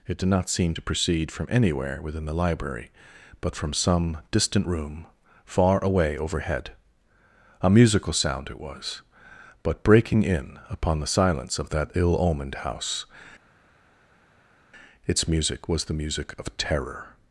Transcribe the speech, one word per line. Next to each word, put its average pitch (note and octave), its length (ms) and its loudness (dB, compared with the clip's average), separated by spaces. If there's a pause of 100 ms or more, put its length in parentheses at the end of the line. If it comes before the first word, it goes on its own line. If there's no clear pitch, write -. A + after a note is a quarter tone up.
It F2+ 100 -4
did F#2 120 0
not F#2+ 200 0
seem E2 260 0
to - 80 -6
proceed D#2+ 500 -2
from - 180 -8
anywhere C#2+ 520 0
within D#2 240 -8
the D2+ 80 -6
library, D2 580 -4 (500)
but F2+ 140 -4
from D2+ 180 -4
some E2+ 460 0 (120)
distant G#2 360 2
room, D#2+ 420 -6 (380)
far F#2+ 380 2
away F2 340 2
overhead. D#2 540 -6 (920)
A F#2 80 2
musical G#2 440 6
sound C#2 360 -4
it - 100 -14
was, - 420 -12 (640)
but - 200 -2
breaking A2 400 8
in D2 360 -2 (100)
upon D#2+ 300 -2
the D2 80 -4
silence F2 520 0
of D2 100 -8
that D2+ 260 -2
ill F2 260 2
omened C#2+ 340 -2
house, - 500 -8 (2000)
its - 220 0
music D#2+ 400 0
was E2 180 -2
the D#2+ 80 -4
music D#2 440 -6
of - 200 -14
terror. - 580 -6 (140)